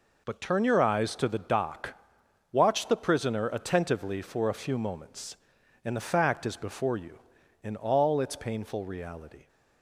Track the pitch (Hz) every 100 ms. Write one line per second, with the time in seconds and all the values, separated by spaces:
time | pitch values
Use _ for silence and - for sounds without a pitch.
0 | _ _ - - - 185 240 220 117 107
1 | 110 - 123 107 - 113 82 - - -
2 | _ _ _ _ _ 127 185 214 - 220
3 | - 156 127 110 117 113 - 180 170 120
4 | 98 98 92 123 110 104 - 127 110 82
5 | 80 - - - _ _ _ _ 117 117
6 | - 175 156 - 117 - 101 - 135 117
7 | 85 82 _ _ _ _ 107 107 110 139
8 | 147 147 131 - 120 110 104 110 95 92
9 | 87 82 78 - _ _ _ _